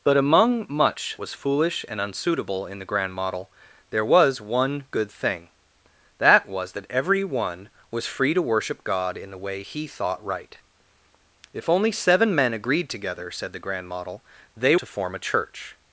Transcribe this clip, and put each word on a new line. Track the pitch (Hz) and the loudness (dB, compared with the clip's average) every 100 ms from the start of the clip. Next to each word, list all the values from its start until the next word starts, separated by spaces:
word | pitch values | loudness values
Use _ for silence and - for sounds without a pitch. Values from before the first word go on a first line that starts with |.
But | 147 139 | 6 4
among | 139 165 240 240 202 | 6 6 6 2 -4
much | 147 131 - - - | 0 0 0 -10 -8
was | 101 | -10
foolish | - 139 139 170 - - | -4 -2 2 0 -2 -8
and | 107 | -6
unsuitable | 101 98 175 160 101 95 92 | -4 -2 -2 -2 -2 -4 -4
in | 98 | -8
the | |
Grand | 95 101 95 | -2 -2 0
Model | 92 95 92 92 _ - _ _ | -2 -4 -4 -10 _ -20 _ _
there | 110 | -2
was | 110 170 143 127 | 6 6 6 2
one | 104 123 131 143 135 | -2 0 0 -2 -4
good | 117 107 | -4 -4
thing. | - 123 87 85 _ _ _ _ _ _ _ | -2 -4 -4 -10 _ _ _ _ _ _ _
That | 131 196 117 | 4 4 4
was | 95 90 | -6 -4
that | 101 95 | -8 -4
every | 127 156 196 | -4 0 -2
one | 196 131 98 87 101 _ _ | 0 -2 -4 -6 -16 _ _
was | 117 - | -6 -6
free | - 135 | 0 2
to | 165 | 2
worship | 147 110 - 143 | 2 0 0 -6
God | - 95 92 92 | -2 -2 -2 -6
in | 98 | -10
the | 95 | -8
way | 98 98 | -6 -6
he | 98 104 151 | -6 -8 -8
thought | - 92 92 | -4 -4 -4
right. | 104 90 - - _ _ _ _ _ _ _ _ - | -4 -6 -6 -20 _ _ _ _ _ _ _ _ -12
If | 117 - | -6 0
only | 180 220 | 2 2
seven | 214 - 180 226 | 0 2 4 4
men | 160 127 | 4 2
agreed | 113 113 156 156 | 0 0 0 -2
together, | 107 98 90 90 | -6 -6 -6 -10
said | - 95 | -8 -8
the | 92 | -8
Grand | 92 95 90 | -6 -6 -6
Model, | 90 90 98 _ - - - | -8 -8 -10 _ -20 -20 0
they | 131 139 | 4 4
to | - | 0
form | - 92 92 | -4 -4 -4
a | |
church. | - 117 - - - - _ | -2 -2 -2 -12 -18 -20 _